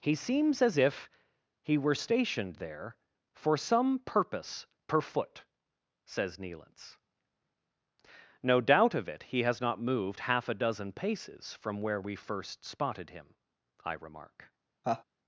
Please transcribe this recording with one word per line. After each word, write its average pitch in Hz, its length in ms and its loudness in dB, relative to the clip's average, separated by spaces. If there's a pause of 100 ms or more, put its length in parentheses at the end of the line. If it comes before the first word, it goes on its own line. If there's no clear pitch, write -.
He 151 120 2
seems 285 480 2
as 180 160 4
if 139 320 2 (500)
he 151 160 2
were 147 160 4
stationed 139 600 0
there 82 420 -10 (360)
for 156 220 2
some 254 440 2
purpose - 680 -2 (220)
per 156 120 2
foot - 460 -4 (640)
says 98 300 -4
Nealance." 85 600 -14 (1500)
No 127 180 6
doubt 170 340 6
of 104 120 -2
it; 76 220 -12
he 123 140 0
has 120 180 2
not 117 180 0
moved 117 420 -2
half 123 280 0
a 113 60 -2
dozen 104 360 -4
paces - 600 -8
from 104 280 -6
where 104 200 -2
we 101 140 -6
first - 500 -8
spotted 107 460 -6
him," 78 240 -20 (500)
I 82 80 -4
remark. 78 580 -14 (760)